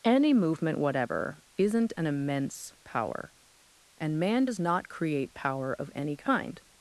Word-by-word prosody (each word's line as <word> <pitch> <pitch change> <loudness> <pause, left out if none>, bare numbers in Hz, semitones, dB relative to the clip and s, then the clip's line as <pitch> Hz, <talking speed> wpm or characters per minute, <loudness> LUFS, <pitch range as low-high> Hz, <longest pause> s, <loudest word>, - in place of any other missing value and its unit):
Any 270 +6 +7
movement 160 - +3
whatever 135 -4 -1
isn't 225 +4 +3
an 165 -1 -1
immense 140 -1 -2
power, - - -4 0.6
and 155 0 -2
man 225 +10 +3
does 250 -6 -1
not 175 +1 +1
create 145 -5 -2
power 135 -1 -2
of - - -7
any 145 +1 -3
kind. 270 - -1
160 Hz, 140 wpm, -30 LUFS, 140-220 Hz, 0.6 s, Any